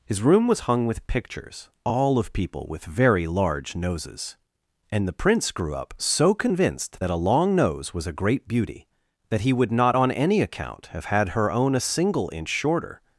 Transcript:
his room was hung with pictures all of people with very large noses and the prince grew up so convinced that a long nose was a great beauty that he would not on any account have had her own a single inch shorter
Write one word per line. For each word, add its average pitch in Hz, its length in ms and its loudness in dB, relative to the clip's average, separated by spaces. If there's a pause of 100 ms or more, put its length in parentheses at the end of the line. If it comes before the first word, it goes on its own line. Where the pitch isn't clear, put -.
his 101 160 -4
room 190 260 4
was 233 140 0
hung 120 240 0
with 113 220 -4
pictures - 600 -6 (160)
all 131 340 2
of - 140 -4
people 71 340 -4
with 78 180 -10
very 90 420 2
large 82 480 -2
noses 87 640 -6 (540)
and 101 160 0
the 90 60 -4
prince - 380 0
grew 78 240 -6
up 67 220 -10
so - 360 2
convinced 180 680 -2
that 90 120 -2
a 87 60 0
long 135 380 2
nose 80 380 0
was 85 140 -6
a 85 60 -6
great 107 340 -2
beauty 101 400 -4 (420)
that 110 120 0
he 131 120 2
would 120 180 2
not 123 260 4
on 127 160 4
any 175 300 2
account 64 460 -6
have - 200 -8
had 101 240 2
her 104 200 0
own 131 240 2
a 123 60 2
single 160 520 0
inch 80 160 -8
shorter - 520 -2 (180)